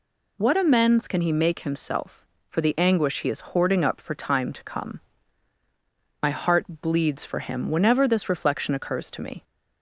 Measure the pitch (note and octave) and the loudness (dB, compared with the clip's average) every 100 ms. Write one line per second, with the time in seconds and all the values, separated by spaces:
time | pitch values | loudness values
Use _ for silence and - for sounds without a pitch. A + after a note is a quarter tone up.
0 | _ _ _ _ A3 F4+ F4 A#3+ A#3 A#3 | _ _ _ _ 0 2 4 4 4 2
1 | - F3+ E3+ D#3 E3 E3+ D3+ C#3 - - | 2 -2 0 2 2 0 -4 -6 -4 -6
2 | - - _ _ _ - D#3 - F3+ F#3 | -6 -18 _ _ _ 0 0 2 2 4
3 | D3 - C3+ - - F3 F3+ F#3+ C#3+ - | 2 0 -4 -6 -2 0 2 2 2 -2
4 | - D#3 - C3+ B2 - - - - - | -8 -10 -2 -2 -2 -8 -10 -8 -8 -12
5 | _ _ _ _ _ _ _ _ _ _ | _ _ _ _ _ _ _ _ _ _
6 | _ _ D3 C#3 - F3 - D#3+ E3 E3 | _ _ -4 -2 2 2 0 -8 -2 2
7 | D#3+ C#3 - - - B2 C3+ D#3+ G#3 B3 | 0 -2 -6 -6 -4 -4 -2 2 2 4
8 | C#4 A3 - F3+ D3 C#3+ - C#3 - C3 | 2 0 -2 0 0 0 -2 -4 -2 -6
9 | - - - - _ _ _ _ | -6 -8 -10 -10 _ _ _ _